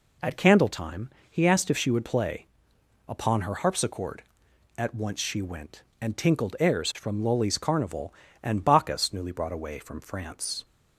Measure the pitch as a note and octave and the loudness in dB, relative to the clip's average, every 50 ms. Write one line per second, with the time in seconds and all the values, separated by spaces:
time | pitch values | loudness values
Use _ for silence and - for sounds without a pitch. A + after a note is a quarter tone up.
0 | _ _ _ _ - B2 - - - F3+ G3+ G3 C#3 G#2+ - - F2 D#2+ E2 F2+ | _ _ _ _ -6 -6 -4 4 8 8 8 8 6 4 0 -6 -8 -8 -6 -8
1 | A2+ B2+ - _ _ _ _ - E3 F3 F#3 - - - C#3+ - - C3+ A#2 A#2+ | -10 -10 -14 _ _ _ _ 2 4 4 4 4 2 0 -2 0 2 2 2 0
2 | A#2 - - B2 G#2+ E2 D2 - - _ _ _ _ _ _ _ _ _ _ _ | 0 0 -2 0 0 -2 -6 -8 -14 _ _ _ _ _ _ _ _ _ _ _
3 | _ - G#2 - - A2 A2+ A2 F#2 F#2+ G2+ - - F#3 F#3+ - F3+ - - - | _ -12 -12 -2 0 2 2 2 0 -2 -4 0 0 0 0 0 -2 -2 -2 -6
4 | F#2+ D2+ - - - _ _ _ _ _ _ _ _ _ _ - A#2 A#2 - A2 | -8 -8 -8 -12 -18 _ _ _ _ _ _ _ _ _ _ -4 -4 -4 -2 -4
5 | G#2+ G#2 G2+ - - - - G#2 F#2+ F2 F2 D#2+ D2+ - - - _ _ _ _ | -4 -4 -2 -4 -6 -4 -4 -4 -6 -6 -8 -10 -12 -14 -18 -20 _ _ _ _
6 | A#2 A2+ G#2+ - - E3 D#3+ - B2 F#2+ - - D#3+ F3 B2+ E2+ D#2+ - - - | -6 -4 -4 0 2 2 2 2 0 -4 -2 0 0 2 2 0 -2 -6 -8 -6
7 | - A2 G#2 G#2 A2 A#2 A#2+ A#2+ A2+ G2+ - - - - D#3+ D#3+ C3 E2 - D2 | -6 -4 -2 0 0 0 2 2 2 0 0 0 0 0 0 0 -2 -2 -6 -8
8 | C#2+ - _ - - - _ _ - A#2+ A2 G2+ F#2 D3 C#3+ D#3 - - D2 - | -8 -10 _ -20 -20 -20 _ _ -4 -2 -2 2 6 6 6 6 6 2 -4 -2
9 | - - - F#2 F2+ F2+ F2+ - E2 E2 F2 D#2+ D#2+ D2+ D2+ C#2+ - - D2 D2+ | -2 -4 -4 -6 -6 -6 -4 -4 -4 -4 -4 -6 -6 -8 -8 -10 -12 -12 -12 -12
10 | - - - F#2+ F2+ D#2+ - - - - - - - _ _ _ _ _ _ | -10 -8 -8 -8 -8 -10 -10 -10 -8 -8 -8 -10 -10 _ _ _ _ _ _